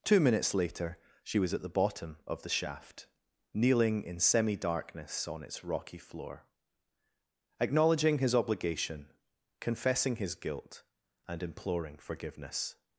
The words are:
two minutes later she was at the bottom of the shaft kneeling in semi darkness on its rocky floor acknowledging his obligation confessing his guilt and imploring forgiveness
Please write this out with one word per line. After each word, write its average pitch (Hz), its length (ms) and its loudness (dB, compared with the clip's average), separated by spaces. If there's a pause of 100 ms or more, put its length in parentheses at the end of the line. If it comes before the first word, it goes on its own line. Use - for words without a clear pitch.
two 208 160 6
minutes 127 340 4
later 87 440 0 (260)
she - 160 0
was 90 140 2
at - 80 -2
the 87 80 -6
bottom 87 580 -2
of - 160 -6
the - 60 -8
shaft - 600 -6 (460)
kneeling 113 480 4
in 87 160 -8
semi 110 380 2
darkness - 720 -6
on 78 140 -8
its - 220 -12
rocky 85 340 -4
floor 73 480 -12 (1120)
acknowledging 151 580 4
his 123 160 2
obligation 85 760 0 (520)
confessing 123 560 0
his 90 180 -4
guilt - 480 -8 (440)
and 85 160 -6
imploring 82 540 -4
forgiveness - 800 -8 (220)